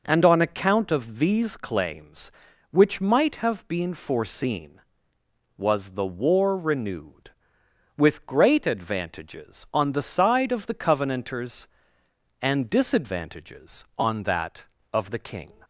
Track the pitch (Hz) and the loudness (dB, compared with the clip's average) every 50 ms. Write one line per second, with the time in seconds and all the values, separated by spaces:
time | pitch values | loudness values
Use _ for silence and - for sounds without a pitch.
0 | _ - 156 165 180 175 170 165 170 - - - - 190 202 226 208 - 160 139 | _ 2 2 6 8 6 6 6 4 0 -2 -2 2 2 2 2 2 0 -2 -2
1 | 117 113 107 110 147 185 208 226 233 214 - - - - 117 104 92 85 76 80 | -2 -8 -2 0 0 2 2 0 -2 -4 -6 -12 -8 -2 0 0 0 -2 -6 -10
2 | 76 73 76 - - - _ - - _ _ _ _ _ - 170 202 196 - - | -16 -20 -18 -18 -18 -18 _ -20 -20 _ _ _ _ _ 6 6 6 6 4 -4
3 | 190 196 226 269 311 302 - - - 233 226 180 - _ 170 170 175 180 175 - | 0 2 2 2 2 0 -2 -2 -2 -2 -2 -4 -8 _ -4 -4 -2 -4 -6 -8
4 | - - 135 117 110 - - - 127 131 110 85 78 73 73 - _ _ _ _ | -4 -2 -2 -2 -2 -4 -4 -4 -4 -4 -4 -4 -8 -16 -20 -20 _ _ _ _
5 | _ _ _ _ _ _ _ _ _ _ _ - 98 107 107 104 95 95 92 101 | _ _ _ _ _ _ _ _ _ _ _ -2 0 2 2 0 -2 -8 -6 -4
6 | 98 95 87 90 117 151 180 190 196 196 196 185 165 156 147 135 113 101 92 80 | -4 -4 -4 -2 0 2 4 4 2 2 0 -2 -2 -2 -2 -2 -2 -6 -6 -8
7 | 76 76 _ _ _ - _ _ _ _ _ _ _ _ _ _ _ _ _ - | -10 -16 _ _ _ -20 _ _ _ _ _ _ _ _ _ _ _ _ _ 4
8 | 147 151 - - - - 127 139 175 247 302 302 - 165 117 98 90 85 104 92 | 4 4 4 0 -14 -4 2 4 6 6 4 2 0 -2 -4 -4 -4 -4 -4 -4
9 | 87 80 - - 78 78 - 80 76 - - - - - - 151 147 143 131 143 | -4 -6 -10 -16 -16 -14 -16 -16 -16 -16 -20 -20 -18 -2 0 0 0 2 0 -2
10 | 135 - - - 185 220 240 262 262 226 247 220 - - 226 - - 170 156 135 | -4 -2 2 2 4 4 4 0 0 -2 -4 -6 -4 -8 -10 -2 2 2 2 2
11 | 139 135 131 127 120 - 135 120 120 123 - - - _ _ _ _ _ _ _ | 2 -2 -2 -4 -6 -6 -8 -8 -8 -8 -12 -14 -16 _ _ _ _ _ _ _
12 | _ _ _ _ _ _ _ _ - 135 139 139 127 110 - 247 269 - - 156 | _ _ _ _ _ _ _ _ -2 0 0 0 0 2 2 0 2 2 0 -2
13 | 139 - 92 87 82 76 - 82 - - - - - - - - - _ _ - | -2 -2 -6 -6 -6 -8 -12 -16 -16 -16 -20 -20 -18 -18 -18 -18 -18 _ _ -2
14 | 110 113 110 107 95 101 92 85 82 82 _ - - _ _ _ _ _ - 110 | 0 0 0 0 0 0 0 0 0 -4 _ -16 -20 _ _ _ _ _ -2 -2
15 | 98 98 117 113 _ - - 95 73 - - _ - | -2 -2 -8 -8 _ -10 -12 -12 -14 -14 -20 _ -20